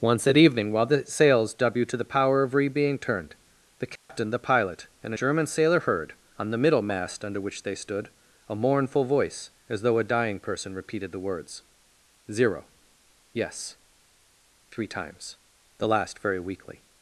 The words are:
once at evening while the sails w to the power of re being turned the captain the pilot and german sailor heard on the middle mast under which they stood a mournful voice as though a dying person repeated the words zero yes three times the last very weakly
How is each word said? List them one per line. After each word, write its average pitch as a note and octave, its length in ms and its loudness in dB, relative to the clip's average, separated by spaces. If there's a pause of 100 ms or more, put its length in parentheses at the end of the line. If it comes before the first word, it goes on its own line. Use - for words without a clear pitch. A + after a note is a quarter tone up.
once A#2 240 2
at C#3 120 6
evening A#2+ 360 6
while A2+ 140 2
the C#3 180 0
sails B2+ 480 4
w A#2+ 320 0
to A#2+ 100 -4
the A#2 100 -4
power C3+ 360 2
of C3 140 -2
re C#3+ 120 2
being C#3+ 300 -2
turned F#2 380 -6 (420)
the - 80 -6
captain - 460 -8
the A#2+ 80 -2
pilot G#2 480 0 (160)
and A2+ 160 -6
german D3 260 0
sailor D#3+ 360 2
heard E2+ 340 -2 (240)
on G#2+ 120 -4
the A#2 60 -2
middle C#3 240 4
mast F#2+ 420 -4
under G2+ 180 -6
which G2 220 -8
they G2 120 -6
stood G2+ 340 -8 (400)
a G#2+ 80 -6
mournful C3+ 480 2
voice B2 460 -2 (180)
as G#2+ 140 -4
though A2+ 160 4
a A2 60 2
dying A2+ 360 0
person F#2+ 340 -8
repeated F#2+ 380 -8
the F#2+ 80 -8
words F#2 420 -6 (680)
zero G#2+ 340 0 (720)
yes - 420 -6 (920)
three A2 180 -6
times - 480 -12 (400)
the A2 120 -2
last G#2+ 300 0
very F#2+ 220 -2
weakly - 420 -10 (200)